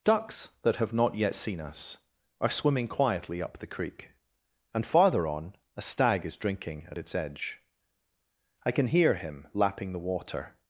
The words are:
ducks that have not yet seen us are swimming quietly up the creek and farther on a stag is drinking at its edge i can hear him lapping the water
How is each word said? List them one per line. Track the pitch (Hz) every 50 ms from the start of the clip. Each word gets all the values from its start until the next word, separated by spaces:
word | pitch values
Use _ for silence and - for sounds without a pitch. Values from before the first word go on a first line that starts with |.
| _
ducks | 208 220 214 220 - - - - - _ _ -
that | 117 107
have | - 120 101 113
not | 117 117 110 98
yet | 107 107 98 -
seen | - - 113 95 82
us | 78 73 73 - - - - - _ _ _ _ _ _ _ _
are | - -
swimming | - - - 147 143 131 120
quietly | 110 - - 139 123 98 87 - - 87 87
up | 87 - -
the | - -
creek | - - - 90 - - - - - _ _ _ _ _ _ _ _ _ _ _ _ -
and | 113 113
farther | - - 165 190 190 143 98 82
on | 78 76 76 80 90 - _ _ _ _
a | -
stag | - - - - 135 120 104 90 82
is | 82 -
drinking | - - 104 98 95 - 87 78 73 78 -
at | 73
its | 87 85 - -
edge | 92 80 71 73 - - - - _ _ _ _ _ _ _ _ _ _ _ _ _ _ _ _ _ _ _ _ _ _
i | 123
can | - - 139
hear | 117 135 175 170 147 101
him | 87 92 78 73 71 73 - -
lapping | 101 101 98 - - 98 95
the | 92 87
water | 85 92 92 87 - - - 65 - - _ _ _